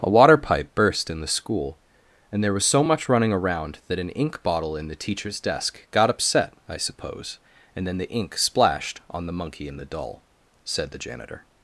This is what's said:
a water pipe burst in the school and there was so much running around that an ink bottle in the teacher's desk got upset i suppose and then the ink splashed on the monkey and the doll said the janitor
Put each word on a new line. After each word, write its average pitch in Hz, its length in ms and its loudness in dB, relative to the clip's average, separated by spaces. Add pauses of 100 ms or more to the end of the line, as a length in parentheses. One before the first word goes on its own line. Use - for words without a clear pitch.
a 87 60 0
water 131 280 10
pipe 73 360 -2
burst 101 360 0
in 80 120 -6
the 76 60 -8
school 82 520 -4 (520)
and 104 120 0
there 104 100 2
was 98 120 0
so - 200 4
much 160 260 2
running 113 240 4
around 87 560 -2
that 90 100 -2
an 90 120 -6
ink 147 340 -4
bottle 80 320 0
in 78 120 -6
the 76 80 -10
teacher's - 440 -6
desk - 500 -6
got 110 200 4
upset - 440 0 (140)
i - 100 -8
suppose - 640 -10 (340)
and 95 120 -4
then 92 120 -4
the 90 120 -4
ink 104 280 -4
splashed - 600 2 (100)
on 87 160 -6
the 85 60 -6
monkey 82 360 -8
and 69 140 -10
the 69 60 -12
doll 69 400 -10 (400)
said 73 260 -4
the - 80 -14
janitor - 460 -12 (180)